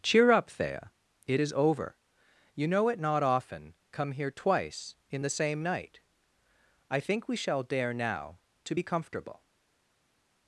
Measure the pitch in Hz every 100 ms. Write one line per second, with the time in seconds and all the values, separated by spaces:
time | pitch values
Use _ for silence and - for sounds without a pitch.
0 | - 220 240 220 - - 147 139 - _
1 | _ _ - 135 147 139 156 139 85 -
2 | _ _ _ _ _ - 156 190 226 233
3 | 151 151 139 127 - 82 76 - _ -
4 | 143 135 139 - 196 170 78 - - -
5 | _ 139 135 - 151 151 165 156 80 -
6 | _ _ _ _ _ _ _ _ _ 135
7 | - 214 - 240 - 143 127 135 123 120
8 | 117 90 71 90 _ _ - 180 - 170
9 | 160 101 78 - _ _ _ _ _ _
10 | _ _ _ _